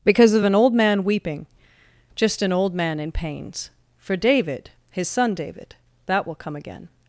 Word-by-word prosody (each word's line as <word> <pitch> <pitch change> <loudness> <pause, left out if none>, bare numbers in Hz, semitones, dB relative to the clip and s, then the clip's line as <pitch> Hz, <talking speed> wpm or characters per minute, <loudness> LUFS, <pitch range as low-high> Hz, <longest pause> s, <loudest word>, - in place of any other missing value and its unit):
Because 220 +1 +7
of 220 -2 +3
an 200 -1 +3
old 235 +4 +5
man 210 -4 +3
weeping, 190 -7 -3 0.7
Just 220 -2 0
an 195 -2 +1
old 185 +1 0
man 165 -3 -3
in 155 +2 -7
pains. 155 -3 -9 0.3
For 195 - -4
David, 205 - 0 0.2
his 180 -2 -5
son 245 -4 0
David, 160 -5 -12 0.3
That 195 +1 0
will 165 - -9
come 155 -1 -11
again. 145 - -15
195 Hz, 180 wpm, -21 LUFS, 165-215 Hz, 0.7 s, Because